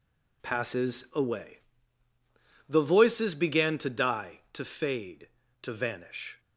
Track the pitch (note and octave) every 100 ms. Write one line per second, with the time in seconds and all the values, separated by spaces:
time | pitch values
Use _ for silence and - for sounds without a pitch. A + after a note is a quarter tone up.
0 | _ _ _ _ - A#2+ A#2+ B2+ B2+ A#2+
1 | - D#3 C3 G#2+ E2+ - _ _ _ _
2 | _ _ _ _ _ _ - D3+ C#3+ F#3
3 | A#3 - A3 D3 E3 D#3 D#3 D#3 C#3 A#2+
4 | B2+ A2 F#2 - _ - B2+ - D3 B2+
5 | F#2+ D#2+ - _ _ _ - A2 A#2+ F#2
6 | E2+ - - - _